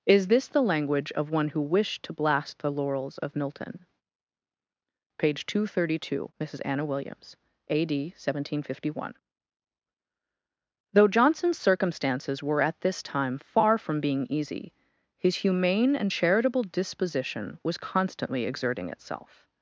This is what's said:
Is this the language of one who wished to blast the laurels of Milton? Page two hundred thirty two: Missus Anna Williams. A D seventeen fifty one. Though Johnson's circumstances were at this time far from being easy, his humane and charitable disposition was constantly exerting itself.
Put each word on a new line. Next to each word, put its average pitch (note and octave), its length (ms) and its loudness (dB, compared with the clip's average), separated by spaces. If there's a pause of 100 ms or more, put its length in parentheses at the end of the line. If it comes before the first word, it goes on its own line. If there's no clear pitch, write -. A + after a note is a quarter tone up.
Is G3 220 6
this A#3 200 4
the C#4+ 160 2
language D3 480 2
of D3+ 180 -2
one D#3 200 2
who D3+ 120 -2
wished F3 440 0
to F3 100 -10
blast D3+ 460 -2
the D3 120 -2
laurels C#3 460 -4
of - 180 -6
Milton? D3 500 -6 (1300)
Page D3+ 280 0
two - 140 -2
hundred G#3 120 -2
thirty D#3+ 360 -2
two: - 320 -4
Missus - 220 -8
Anna C#3 240 -2
Williams. - 500 -8 (320)
A D3+ 160 2
D D3+ 320 -2
seventeen D3 460 -4
fifty - 300 -6
one. - 240 -10 (1800)
Though G#3 140 8
Johnson's D4 500 4
circumstances C#3 840 0
were D3 200 0
at D3+ 180 0
this - 240 -2
time C3+ 340 -2
far A3 400 2
from D3+ 220 -2
being C#3 300 0
easy, D3 420 -4 (460)
his F3+ 200 0
humane G3 600 2
and G3+ 160 0
charitable A3+ 520 2
disposition F3+ 1000 -4
was E3+ 160 -4
constantly F#3 680 -2
exerting A#2+ 440 -4
itself. - 580 -14 (140)